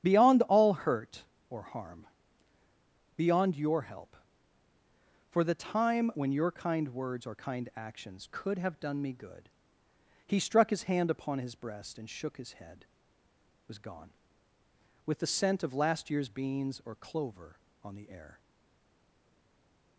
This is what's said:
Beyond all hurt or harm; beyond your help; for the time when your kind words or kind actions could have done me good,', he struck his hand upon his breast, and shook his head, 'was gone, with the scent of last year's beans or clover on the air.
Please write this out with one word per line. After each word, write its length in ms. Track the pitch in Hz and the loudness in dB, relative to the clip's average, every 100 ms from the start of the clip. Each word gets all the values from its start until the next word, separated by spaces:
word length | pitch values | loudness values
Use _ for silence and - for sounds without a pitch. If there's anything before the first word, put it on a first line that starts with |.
Beyond 380 | 180 202 247 262 | 6 8 10 8
all 300 | - 202 214 | 8 8 8
hurt 540 | 170 - 117 117 - - _ _ | 4 0 0 -4 -18 -20 _ _
or 120 | 117 | -12
harm; 460 | 98 120 90 85 101 _ _ _ _ _ _ _ _ _ _ | -10 -12 -12 -16 -20 _ _ _ _ _ _ _ _ _ _
beyond 400 | - 170 170 190 | -2 2 4 4
your 280 | 147 151 160 | 2 0 0
help; 320 | 123 92 85 - _ _ _ _ _ _ _ _ _ _ _ | -4 -14 -14 -20 _ _ _ _ _ _ _ _ _ _ _
for 140 | 170 | 0
the 100 | 165 | 0
time 580 | 165 - 214 233 233 233 | -2 -2 0 2 2 -2
when 160 | 151 139 | 0 -2
your 220 | 139 170 | 0 -2
kind 400 | - 175 160 147 | -2 -2 -2 -2
words 340 | 123 131 123 120 | -4 -6 -6 -8
or 80 | |
kind 340 | 107 - 123 120 | -10 -8 -6 -8
actions 540 | - 110 - 107 92 - | -10 -12 -12 -16 -16 -14
could 280 | - 196 196 | -8 -4 -2
have 200 | 185 156 | -4 -4
done 220 | 147 143 | -6 -4
me 100 | 139 | -6
good,', 380 | 123 95 85 - _ _ _ _ _ _ _ | -8 -14 -18 -20 _ _ _ _ _ _ _
he 140 | - 202 | 0 0
struck 300 | - 220 220 | 4 4 4
his 140 | 202 | 2
hand 280 | - 180 170 | 0 0 2
upon 280 | 151 - 139 | -2 -2 -4
his 180 | 123 - | -6 -10
breast, 420 | 117 104 101 - | -10 -10 -14 -14
and 100 | 110 | -14
shook 280 | - 156 - | -8 -8 -8
his 160 | 120 | -16
head, 320 | - 85 85 - _ _ _ _ _ _ _ - | -16 -20 -20 -20 _ _ _ _ _ _ _ -18
'was 120 | 104 | -14
gone, 340 | 107 82 82 _ _ _ _ _ _ _ _ _ | -12 -14 -18 _ _ _ _ _ _ _ _ _
with 140 | - 151 | -4 -2
the 80 | - | -2
scent 360 | - 190 196 | 2 2 2
of 100 | 147 | -2
last 360 | 131 156 165 - | 0 0 0 -2
year's 200 | 147 135 | -2 -2
beans 520 | 117 135 135 135 131 | -4 -4 -2 -4 -6
or 100 | - | -12
clover 640 | 110 - 160 139 95 82 - _ _ | -14 -8 -6 -6 -8 -20 -20 _ _
on 120 | 104 | -14
the 140 | 98 104 | -14 -16
air. 320 | 92 76 - _ _ _ _ _ _ _ _ _ _ _ _ _ _ _ | -16 -18 -20 _ _ _ _ _ _ _ _ _ _ _ _ _ _ _